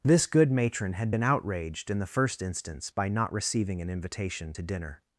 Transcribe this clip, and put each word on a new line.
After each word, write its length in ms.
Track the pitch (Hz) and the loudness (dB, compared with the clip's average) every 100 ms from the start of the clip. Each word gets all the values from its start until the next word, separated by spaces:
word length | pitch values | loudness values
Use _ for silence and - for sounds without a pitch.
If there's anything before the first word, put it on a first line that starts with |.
This 220 | 131 165 | 6 4
good 260 | - 156 151 | 6 6 6
matron 420 | 131 120 - 98 | 4 2 0 -4
had 180 | 90 113 | -2 0
been 160 | 110 | 2
outraged 640 | 120 143 101 90 80 80 - | 2 2 0 -4 -4 -8 -2
in 80 | 101 | -2
the 80 | 95 | 0
first 340 | - 131 - | 0 0 0
instance 480 | 92 90 - 76 - | -6 -6 -8 -10 -6
by 220 | - 98 | -2 0
not 240 | 107 113 | 0 0
receiving 480 | 104 - 117 98 90 | -2 -2 0 0 -2
an 80 | 87 | -4
invitation 640 | 90 87 - 95 - 80 | -4 -6 -6 -6 -6 -8
to 100 | 78 | -8
dinner. 440 | 85 92 80 76 _ | -6 -6 -6 -12 _